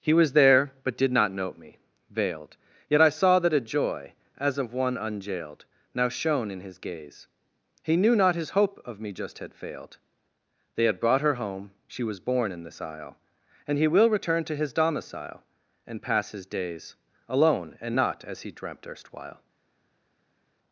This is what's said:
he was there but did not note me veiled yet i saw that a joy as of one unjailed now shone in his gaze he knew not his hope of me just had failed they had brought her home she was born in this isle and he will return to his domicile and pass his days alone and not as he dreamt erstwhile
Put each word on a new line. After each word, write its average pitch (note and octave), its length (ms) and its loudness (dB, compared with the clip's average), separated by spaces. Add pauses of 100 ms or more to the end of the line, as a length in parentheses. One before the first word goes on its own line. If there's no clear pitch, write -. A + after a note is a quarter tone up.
he D#3 100 2
was D#3+ 200 4
there C#3 400 6 (100)
but B2 140 -4
did C3 140 2
not G#2+ 200 4
note F#2+ 280 -4
me D#2+ 180 -20 (320)
veiled F#2 480 -4 (320)
yet D3 140 6
i D#3 60 6
saw F#3 280 4
that E3 160 2
a C#3+ 80 2
joy A2 520 -4 (220)
as C#3 220 -2
of A#2+ 160 -4
one B2+ 240 0
unjailed G2 680 -6 (280)
now B2 160 0
shone B2+ 400 -2
in F#2+ 120 -8
his F#2+ 180 -12
gaze D#2+ 480 -10 (560)
he D#3+ 120 2
knew G#3 200 4
not F#3+ 180 4
his E3 240 -2
hope G3+ 260 2
of G#2+ 160 -10
me G#2+ 120 -6
just G2 260 -8
had F2 160 -12
failed C#2+ 460 -12 (760)
they A#2 120 2
had G#2 140 2
brought B2 220 2
her D3 140 2
home G2 380 -6 (140)
she - 140 -10
was G#2+ 180 -4
born B2 320 -2
in E2+ 120 -10
this E2 180 -14
isle D#2 380 -10 (480)
and D3 100 0
he D3+ 100 2
will G3 220 4
return E3+ 360 -2
to D#3+ 100 -6
his C#3+ 180 -4
domicile C3 680 -4 (420)
and A2+ 160 -10
pass A2 300 -2
his G2 160 -10
days F2+ 480 -6 (320)
alone B2 540 2
and A#2 160 -4
not A2+ 280 -2
as F#2+ 180 -10
he G2+ 100 -10
dreamt - 340 -12
erstwhile - 560 -14 (1300)